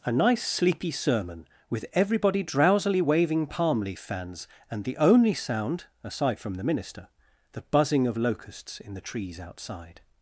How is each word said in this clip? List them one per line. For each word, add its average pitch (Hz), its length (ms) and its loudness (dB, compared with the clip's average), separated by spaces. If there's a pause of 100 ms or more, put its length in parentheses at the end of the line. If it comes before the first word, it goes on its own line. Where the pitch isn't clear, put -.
A 127 80 -2
nice 156 320 2
sleepy - 460 0
sermon 90 580 -2 (220)
with 117 240 -4
everybody 196 480 2
drowsily 185 600 2
waving 160 440 2
palm 147 360 0
leaf 98 180 -6
fans, 90 500 -8 (240)
and 104 120 -6
the 127 120 -4
only 214 380 6
sound, 120 520 -4 (180)
aside 123 360 -2
from 98 160 -6
the 95 80 -6
minister, - 440 -4 (440)
the - 180 -10
buzzing 143 380 4
of 110 100 -2
locusts - 640 -4
in 104 140 -12
the 92 60 -8
trees 92 400 -8
outside. 87 600 -12 (220)